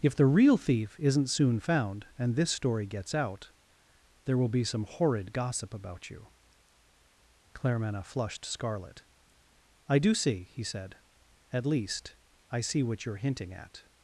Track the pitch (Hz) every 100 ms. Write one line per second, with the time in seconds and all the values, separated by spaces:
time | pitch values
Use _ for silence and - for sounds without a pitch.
0 | 143 - 135 160 277 233 - 117 110 -
1 | 143 139 131 - 135 113 - 165 104 101
2 | - - 123 117 165 - 131 110 101 104
3 | - 151 123 101 - _ _ _ _ _
4 | _ _ - 127 123 123 117 113 107 -
5 | 165 113 98 123 123 - 104 107 98 87
6 | - 76 - _ _ _ _ _ _ _
7 | _ _ _ _ _ - 131 117 110 101
8 | 92 135 110 - - - 117 107 90 -
9 | _ _ _ _ _ _ _ _ - 139
10 | 185 220 147 95 90 - 110 101 95 -
11 | _ _ _ _ _ 127 131 151 101 -
12 | - - _ _ _ 120 113 151 120 110
13 | 120 98 131 127 90 92 87 - _ _